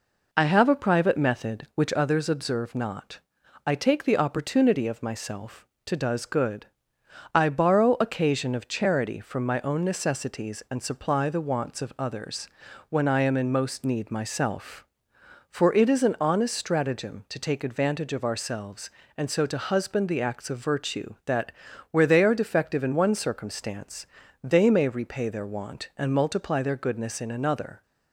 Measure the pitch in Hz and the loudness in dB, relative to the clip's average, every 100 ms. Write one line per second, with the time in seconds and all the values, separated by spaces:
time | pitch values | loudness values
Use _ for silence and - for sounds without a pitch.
0 | _ _ _ - 151 196 247 277 202 170 | _ _ _ 0 4 6 4 4 2 4
1 | 175 151 139 120 113 110 - - 151 - | 4 2 2 0 -6 -8 -6 -2 0 0
2 | 143 156 151 147 131 120 117 127 113 98 | 2 0 0 -4 -2 -4 -4 -4 -4 -6
3 | _ - _ _ _ - - 139 254 294 | _ -20 _ _ _ -8 -4 0 2 2
4 | - 226 147 151 - 262 262 170 113 113 | 2 2 2 -2 0 4 4 4 0 -4
5 | 117 110 - 104 110 - _ _ - 143 | -6 -6 -8 -10 -12 -18 _ _ -6 -2
6 | 127 120 - 156 120 104 - _ _ _ | -2 -2 -2 0 0 -4 -14 _ _ _
7 | _ - - 165 156 139 170 196 226 - | _ -20 0 2 2 4 4 6 4 2
8 | 220 - 156 139 131 123 - - 208 156 | 0 0 0 2 -2 -4 -4 0 2 2
9 | 110 110 - 131 123 123 139 151 180 180 | 0 -6 -6 -4 -2 -2 -2 0 -2 0
10 | 160 135 127 - 110 107 - 127 - 127 | -2 -2 -6 -8 -10 -10 -8 -8 -6 -6
11 | - 143 143 170 147 123 113 - 131 - | -2 0 0 -2 -2 -4 -4 -8 -10 -6
12 | 131 113 - - - _ - - _ 156 | -8 -8 -10 -12 -12 _ -20 -20 _ 0
13 | 143 135 135 135 127 131 131 - 131 117 | 2 2 2 2 2 0 -2 -4 -2 -2
14 | 110 110 110 - 127 98 - - _ _ | -4 -6 -6 -2 -2 -4 -12 -20 _ _
15 | _ _ - - _ - 175 208 226 269 | _ _ -20 -20 _ 2 4 6 4 4
16 | 240 - 151 180 240 - - 165 135 127 | 2 2 0 2 0 -4 -2 0 0 -4
17 | 104 101 - 135 - 139 135 117 143 147 | -8 -12 -14 -10 -4 -4 -4 -2 -2 0
18 | 147 135 117 113 - 113 101 101 - _ | -4 -2 -2 -2 -4 -6 -8 -12 -16 _
19 | _ - 143 - 147 139 - 196 190 208 | _ -8 -4 0 0 -2 0 0 0 -2
20 | 190 156 123 117 - 127 151 147 - - | 0 0 -2 -4 -10 -6 -2 -2 -2 -8
21 | - - - 120 - - - - - 160 | -10 -10 -2 -2 -2 -12 -20 -20 -2 4
22 | 151 165 202 226 214 165 156 147 135 143 | 6 8 6 4 2 0 0 -2 0 2
23 | 190 214 - 110 107 - 113 101 - - | 2 2 -2 -4 -8 -8 -8 -8 -12 -16
24 | - - - _ 131 170 220 202 139 120 | -18 -20 -20 _ 2 6 6 6 2 -2
25 | 117 135 117 104 101 104 101 - - - | -6 -4 -4 -4 -6 -8 -8 -12 -16 -4
26 | 135 139 151 190 - 147 135 135 131 117 | 0 2 2 0 -2 -2 0 -2 -2 -2
27 | 113 - 113 117 143 147 - 110 _ _ | -6 -6 -6 -2 -2 -2 -6 -14 _ _
28 | _ | _